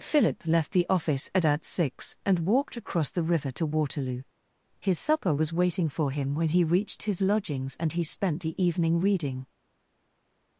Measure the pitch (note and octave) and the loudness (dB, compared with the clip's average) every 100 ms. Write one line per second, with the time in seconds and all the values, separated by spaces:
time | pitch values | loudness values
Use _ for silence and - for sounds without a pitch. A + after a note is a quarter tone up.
0 | - D4+ F#3+ A2+ D#3+ E3 D#3 F#3 F3 F#3 | 2 2 2 0 0 2 2 0 2 0
1 | - C#3 - F#3 D#3+ D3 - - D3 - | 0 -2 0 0 2 0 -2 -2 -2 -2
2 | - - - F3+ E3 B3 C#4+ A#3+ - E3+ | -6 -4 -2 0 2 0 -2 -10 -4 -2
3 | D3+ - D#3+ E3+ C#3 - D#3+ D#3 D3 - | 0 -2 0 0 -2 -4 -2 0 -2 -2
4 | C3 B2 - _ _ _ _ _ - F3 | -4 -4 -10 _ _ _ _ _ -2 0
5 | - D#4 F#3+ C#3+ D#3 E3 F3+ F3 D#3+ - | 0 0 2 0 0 2 0 2 -2 0
6 | C#3+ C#3 C#3 C#3+ E3 F3 D#3+ F3+ G#3 - | -2 0 -2 0 2 2 4 2 0 -6
7 | G#3+ F#3 F#3+ G#3+ - C3+ C3 - E3 E3+ | -4 0 0 0 -2 -4 -4 -2 -2 0
8 | D#3+ - F#3+ D3 D#3+ - F3 E3+ E3 E3+ | -2 -2 -2 -2 -4 0 0 2 0 2
9 | F#3+ G3+ C#3 C3 C3 _ _ _ _ _ | 2 0 -2 -6 -10 _ _ _ _ _
10 | _ _ _ _ _ | _ _ _ _ _